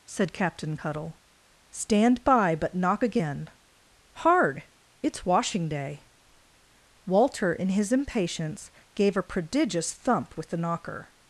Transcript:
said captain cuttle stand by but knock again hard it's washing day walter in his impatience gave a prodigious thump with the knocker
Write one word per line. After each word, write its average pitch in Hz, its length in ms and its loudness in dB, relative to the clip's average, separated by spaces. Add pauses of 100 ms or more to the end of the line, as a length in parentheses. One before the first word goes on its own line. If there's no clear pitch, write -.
said - 280 -2
captain 156 440 -4
cuttle 156 440 -8 (520)
stand 233 540 2
by 214 300 4
but 160 200 -4
knock 185 300 2
again 156 480 -2 (640)
hard 294 480 2 (400)
it's - 220 -4
washing 180 440 0
day 143 340 -6 (1040)
walter 196 460 2
in - 180 -2
his 196 220 2
impatience 202 800 -2 (240)
gave 202 220 2
a 190 60 2
prodigious 180 720 -2
thump - 420 -2
with 160 140 -10
the 180 60 -4
knocker 170 520 -6 (220)